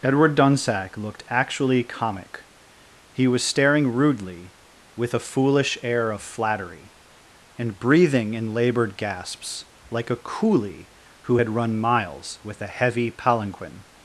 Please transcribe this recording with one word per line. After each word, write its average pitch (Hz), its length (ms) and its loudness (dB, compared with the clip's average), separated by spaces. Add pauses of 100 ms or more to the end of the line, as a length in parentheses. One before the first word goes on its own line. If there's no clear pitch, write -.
Edward 143 320 4
Dunsack 135 600 2
looked 107 320 -10
actually 127 560 0
comic: 107 600 -8 (680)
he 131 160 2
was 123 160 2
staring 143 420 4
rudely, 104 680 0 (400)
with 120 180 -2
a 123 60 -2
foolish 135 640 2
air 120 300 0
of 101 100 -8
flattery, 95 720 -6 (680)
and 113 220 -6
breathing 131 540 4
in 113 200 -4
labored 117 420 0
gasps - 680 -8 (260)
like 117 180 -4
a 160 80 -2
coolie 104 720 -2 (360)
who 123 160 2
had 117 120 4
run 113 300 0
miles 110 680 -2
with 104 160 -12
a 104 60 -8
heavy 117 440 0
palanquin. 101 760 -2 (180)